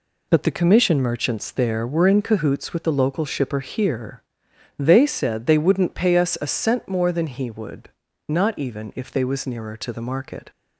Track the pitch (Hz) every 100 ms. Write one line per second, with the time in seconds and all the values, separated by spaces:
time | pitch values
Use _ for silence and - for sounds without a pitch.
0 | _ _ _ 160 - - 170 220 - 147
1 | 123 120 - 113 - - 120 113 120 151
2 | 185 208 - 202 143 139 - 175 - 139
3 | 131 147 151 - 135 139 - - 202 117
4 | 110 113 _ _ _ _ _ - 139 196
5 | 285 - 127 113 127 156 160 190 180 -
6 | 180 175 175 - 147 - - 247 - 185
7 | 175 170 160 123 127 110 110 85 - _
8 | _ _ - 160 208 - 131 107 110 -
9 | 127 135 127 135 - 117 110 110 - 117
10 | 117 131 - - - _ _